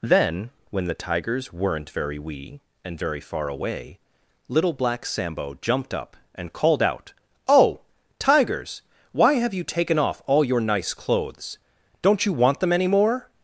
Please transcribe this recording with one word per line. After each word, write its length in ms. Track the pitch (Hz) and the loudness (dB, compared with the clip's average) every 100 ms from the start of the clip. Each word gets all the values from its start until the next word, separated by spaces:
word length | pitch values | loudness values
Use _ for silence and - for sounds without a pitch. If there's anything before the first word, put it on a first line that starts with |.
Then, 480 | 117 190 104 85 113 _ _ | 4 4 4 -2 -8 _ _
when 140 | 98 | -4
the 80 | 90 | -2
Tigers 580 | 82 - 87 98 127 127 | -6 -2 -4 -2 -6 -8
weren't 360 | 85 95 78 76 | -4 -2 -2 -6
very 280 | - 73 73 | -6 -6 -6
wee 440 | 76 71 69 143 _ _ | -8 -10 -12 -16 _ _
and 140 | 92 82 | -12 -6
very 240 | 82 76 | -6 -6
far 280 | - 80 73 | -8 -6 -6
away, 500 | 69 104 87 62 - _ _ _ _ - | -4 -6 -6 -12 -18 _ _ _ _ -2
Little 240 | 131 175 | 0 0
Black 320 | 139 123 120 | -2 -2 -2
Sambo 520 | - - 87 76 71 65 | -6 -6 -4 -6 -8 -6
jumped 340 | - 131 127 | -2 -2 -2
up 220 | 85 57 - _ | -8 -8 -18 _
and 180 | - 87 | -12 -12
called 300 | - 160 143 | 0 0 2
out, 300 | 104 64 - _ _ _ - | 0 -2 -14 _ _ _ 4
"Oh! 340 | 277 120 73 _ _ _ _ | 6 6 2 _ _ _ _
Tigers! 640 | - 294 226 76 65 - _ _ _ | 4 4 2 -4 -8 -16 _ _ _
why 220 | 127 233 | 2 4
have 200 | 277 233 | 4 0
you 100 | 190 | -4
taken 340 | 165 170 170 156 | -4 -2 2 2
off 240 | 117 - - | 2 -2 0
all 180 | 143 | 2
your 160 | 131 123 | 4 2
nice 340 | 110 104 - | 2 0 -2
clothes? 640 | - - 110 73 - - - _ _ _ _ | -8 -2 0 -2 -10 -16 -16 _ _ _ _
Don't 220 | 190 208 | 2 2
you 80 | 208 | 0
want 280 | 143 123 139 | 4 2 4
them 120 | 175 | 0
any 160 | 175 185 | 2 2
more?" 420 | 196 214 247 - _ | 4 2 0 -8 _